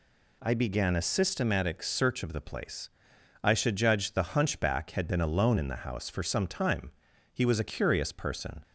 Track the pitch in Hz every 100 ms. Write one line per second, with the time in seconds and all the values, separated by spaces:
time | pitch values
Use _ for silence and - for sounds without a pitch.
0 | _ _ _ _ 110 117 120 101 95 87
1 | - - 190 - 117 98 90 82 - -
2 | 127 - 82 76 - 65 - - - _
3 | _ - _ _ 104 110 120 98 113 107
4 | 98 - 90 147 156 - 73 67 - -
5 | 85 87 80 85 117 107 69 62 67 60
6 | - - 90 120 92 - 190 - - _
7 | _ _ _ - 123 110 107 - 190 92
8 | 71 - - 71 - 73 -